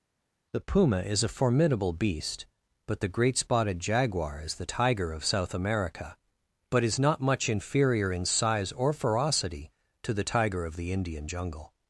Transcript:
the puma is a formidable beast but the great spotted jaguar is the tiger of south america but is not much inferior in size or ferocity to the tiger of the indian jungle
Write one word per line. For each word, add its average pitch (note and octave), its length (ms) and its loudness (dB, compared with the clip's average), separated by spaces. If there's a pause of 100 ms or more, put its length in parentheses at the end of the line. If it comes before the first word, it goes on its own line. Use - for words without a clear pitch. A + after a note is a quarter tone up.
(500)
the A2+ 100 -4
puma C3+ 400 2
is G2+ 220 0
a G#2+ 60 0
formidable B2 640 2
beast E2 540 -4 (400)
but G#2 140 -4
the G#2+ 60 0
great A#2+ 300 2
spotted G#2+ 420 2
jaguar F#2 640 0
is D#2+ 140 -6
the F2+ 100 -8
tiger G#2 480 0
of D#2+ 140 -8
south F#2 280 0
america F#2 600 -2 (540)
but A#2+ 160 4
is G#2+ 120 0
not C3+ 220 2
much C3 300 0
inferior A2 640 2
in F2+ 100 -2
size G#2+ 480 0
or C3+ 220 0
ferocity A2 760 -2 (320)
to A#2+ 100 -2
the G2 100 0
tiger G#2+ 400 0
of D#2+ 140 -8
the F2 160 -4
indian D#2+ 340 -4
jungle E2+ 480 -8 (160)